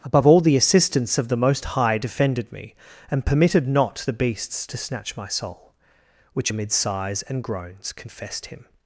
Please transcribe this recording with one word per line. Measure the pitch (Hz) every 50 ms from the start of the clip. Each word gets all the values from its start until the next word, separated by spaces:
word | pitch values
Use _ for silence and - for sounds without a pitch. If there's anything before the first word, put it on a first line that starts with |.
| -
Above | 135 - 147 127
all | 147 160 180
the | 160 165 139
assistance | 127 - - - 190 170 - - 139 120 107 -
of | - 123
the | 117 127
Most | 117 123 135 143 - -
High | - - 131 123 113 110
defended | 110 107 113 - - 139 139 131 120 113 _
me | 107 98 98 104 _ _ - - - - - -
and | 147 135 -
permitted | - 143 147 165 175 - 180 131
not | 131 139 143 131 107 - - -
the | -
beasts | 117 110 160 - - - - - - - -
to | - -
snatch | 120 - - 131 107 95 - -
my | 113 101
soul, | 98 - - 110 95 87 - - _ _ _ _ _ _ _ _ _ _ _ _ _
which | _ 139 127 -
amid | 110 110 104 104
sighs | - - - 107 98 95 95 98 101 -
and | - - 131 131
groans | 117 - 107 90 87 87 90 98 - -
confessed | - - - 120 - - - - - - -
Him. | - - - - _ _ _ _